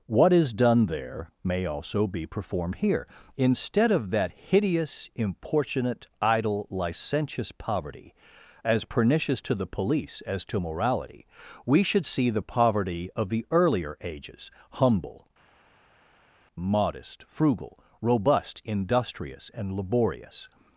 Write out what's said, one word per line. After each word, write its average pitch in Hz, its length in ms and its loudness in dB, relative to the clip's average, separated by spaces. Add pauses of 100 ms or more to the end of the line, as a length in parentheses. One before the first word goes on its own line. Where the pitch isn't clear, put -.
What 139 260 6
is 160 180 4
done 117 360 4
there 76 440 -6 (120)
may 90 220 0
also 87 420 -2
be 98 180 -4
performed 90 500 -4
here. - 320 0 (300)
Instead 135 540 2
of 123 200 0
that 95 200 0
hideous, 180 840 0
importunate, 123 920 -2 (140)
idle, 107 480 0
licentious 95 800 -4
poverty, - 640 -6 (500)
as 113 200 2
pernicious 127 580 2
to - 140 -4
the 95 120 -2
police 135 600 -4
as 98 200 -4
to 107 140 -2
morality, 85 680 -4 (400)
we 156 180 4
should - 220 0
see 123 240 0
the 104 120 0
poverty 98 760 0
of 104 140 -2
the 113 200 -2
earlier 113 500 2
ages, - 500 -12 (220)
humble, - 580 0 (1300)
modest, 90 720 -2
frugal, - 540 -2 (200)
robust, 120 640 0
industrious, 101 880 -4
and 98 200 -6
laborious. 98 720 -4 (280)